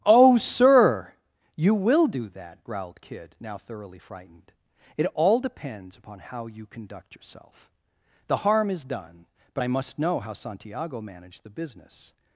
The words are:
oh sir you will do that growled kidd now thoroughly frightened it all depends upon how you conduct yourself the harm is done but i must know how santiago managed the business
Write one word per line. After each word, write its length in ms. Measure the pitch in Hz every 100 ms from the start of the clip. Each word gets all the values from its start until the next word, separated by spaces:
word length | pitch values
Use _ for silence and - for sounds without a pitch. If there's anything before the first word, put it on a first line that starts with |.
oh 320 | 202 233 262 247
sir 760 | - - 254 269 185 104 92 _ _ _ _
you 200 | - 170
will 320 | 214 190 302 302
do 200 | 143 107
that 340 | 92 87 85
growled 380 | - 104 92 -
kidd 340 | - 107 85 _
now 180 | 113 104
thoroughly 420 | - 110 101 90
frightened 520 | - 95 92 82 _ _ _ _ _ -
it 80 | 165
all 260 | - 170 240
depends 560 | 240 - 147 107 95
upon 240 | - - 98
how 280 | - 123 117
you 180 | 110
conduct 500 | 107 120 101 98 -
yourself 560 | - - - 82 _ _ _ _ _ _ _ _
the 100 | 135
harm 320 | 202 220 208
is 160 | 180 131
done 400 | 117 82 85 85 _ _
but 100 | -
i 60 | 123
must 300 | 131 131 -
know 220 | 160 156
how 160 | 104
santiago 680 | 101 120 98 104 110 165 123
managed 420 | 107 90 90 -
the 60 | 110
business 640 | 107 160 98 80 - - _ _